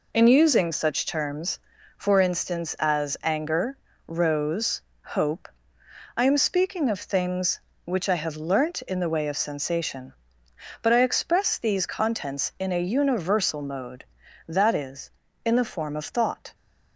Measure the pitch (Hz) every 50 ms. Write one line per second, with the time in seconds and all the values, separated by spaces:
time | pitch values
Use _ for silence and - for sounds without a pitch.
0 | _ _ - 226 226 233 254 285 320 311 262 214 175 165 156 - - 156 147 -
1 | - - - 160 151 143 143 147 165 - - - _ _ _ _ - - _ _
2 | - 202 202 190 185 180 175 - - - 175 170 170 156 - - 156 156 151 147
3 | 147 143 - - - 165 156 156 156 151 160 165 196 262 269 _ _ _ _ _
4 | _ - 170 165 175 160 156 151 147 151 160 208 226 - - - _ _ _ _
5 | _ - - 196 156 147 160 - _ - _ _ _ _ _ _ _ - - -
6 | - - _ - 247 269 285 277 - - - 359 370 370 - 359 302 247 202 180
7 | - - - 185 180 180 180 180 180 - - - _ _ _ _ _ - 180 185
8 | 185 - 180 160 156 165 151 156 156 165 185 233 294 339 349 - - - 190 180
9 | 180 165 160 156 151 147 147 - - 147 143 147 - - 170 170 165 - - 131
10 | 127 135 - _ _ _ _ _ _ _ _ - - - - - - 226 233 240
11 | 254 247 - - - - 339 381 403 - - - - 220 202 190 - - - -
12 | - 226 226 - - 139 139 143 - - _ _ 190 190 185 175 175 180 220 277
13 | 285 277 262 202 160 170 202 214 - - - 147 147 139 139 135 127 123 127 127
14 | - _ _ _ _ - - - - - 160 185 202 226 214 151 139 131 135 139
15 | - - _ _ _ _ _ _ _ 233 233 247 240 - - 175 156 151 147 151
16 | 151 - - 240 233 165 - _ _ - - _ _ _ _ _ _ _ _